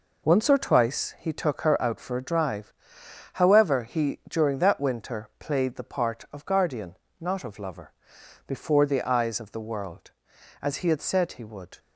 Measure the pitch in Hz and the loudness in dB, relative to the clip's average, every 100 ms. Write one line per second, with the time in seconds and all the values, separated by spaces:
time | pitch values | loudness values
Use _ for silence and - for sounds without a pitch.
0 | _ _ 151 190 - 277 - 143 120 - | _ _ 2 4 4 2 6 4 4 -2
1 | - - 165 151 160 - 160 147 120 110 | -8 -8 -8 -2 -4 0 0 2 0 -4
2 | - 123 131 165 151 107 - _ _ - | -6 -6 -2 -2 -2 -4 -10 _ _ -20
3 | - - - - 180 208 190 131 113 160 | -20 -20 -18 2 6 8 6 0 0 -2
4 | 147 - - 165 147 135 185 - 139 120 | -2 -4 -6 0 2 4 2 2 -2 -2
5 | - 113 113 _ - 143 131 123 123 - | -6 -8 -8 _ -4 -2 0 -4 -10 -2
6 | 117 110 - 147 - 196 180 123 92 87 | -2 -4 -12 -16 -2 0 0 -4 -8 -12
7 | _ _ 170 190 117 101 98 87 78 _ | _ _ -6 -6 -8 -8 -10 -10 -18 _
8 | _ - - - - 139 - 147 143 135 | _ -20 -20 -20 -10 -8 2 2 4 0
9 | - 123 117 110 107 113 110 110 95 87 | 0 0 0 -6 -10 -10 -6 -6 -6 -12
10 | - _ _ _ - - 147 - 175 156 | -20 _ _ _ -20 -8 -6 -2 -2 0
11 | - 185 180 - 110 107 90 - _ | 0 -2 -2 -6 -12 -12 -14 -18 _